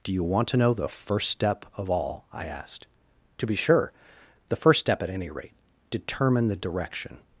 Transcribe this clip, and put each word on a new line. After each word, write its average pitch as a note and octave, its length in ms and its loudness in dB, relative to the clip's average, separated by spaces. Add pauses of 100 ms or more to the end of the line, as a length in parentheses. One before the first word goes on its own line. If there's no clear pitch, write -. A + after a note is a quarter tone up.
"Do - 80 -4
you F#2 120 0
want G2 260 2
to B2+ 80 2
know A#2+ 160 4
the E2+ 140 -2
first - 420 -2
step - 360 0 (100)
of G2 140 -6
all?" E2 420 -2
I - 140 -10
asked. - 420 -12 (500)
"To - 100 -2
be A2 80 0
sure; - 380 2 (560)
the - 60 0
first D#3 240 6
step - 220 0
at F2 80 -4
any F2+ 200 -6
rate - 240 -12 (360)
determine B2 580 0
the G2+ 80 0
direction." - 640 -8 (200)